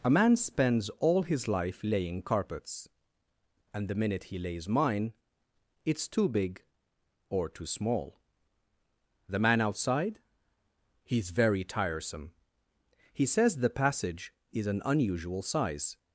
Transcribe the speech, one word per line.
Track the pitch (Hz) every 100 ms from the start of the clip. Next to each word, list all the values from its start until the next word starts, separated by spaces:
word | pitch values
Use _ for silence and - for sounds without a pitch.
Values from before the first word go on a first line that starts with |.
A | 123
man | 156 226
spends | 233 - - 131 117 101 -
all | 156 185
his | 175 147 113
life | 95 90 -
laying | 104 104 87 90
carpets, | - 107 - 78 - - - _ _ _ _ _ _ _ _
and | 104 101
the |
minute | 101 110 95
he | - 95
lays | 90 85 85
mine | 120 151 104 113 - _ _ _ _ _ _
it's | - 151 -
too | - 196
big | 107 92 92 _ _ _ _ _ _ _
or | 98 82
too | - 82
small." | - 104 113 69 - _ _ _ _ _ _ _ _ _ _ -
"The | 98
man | 113 117
outside? | 107 101 - 131 196 214 _ _ _ _ _ _ _ _
He's | _ 120 87
very | 87 113 98
tiresome. | 92 - 95 80 - 78 73 _ _ _ _ _ _ _ _
He | - 135
says | - 233 151
the | 120
passage | - 139 139 90 85 - _ _
is | 117
an | 104 101
unusual | - 147 110 87 85 92
size." | - 156 104 76 - - _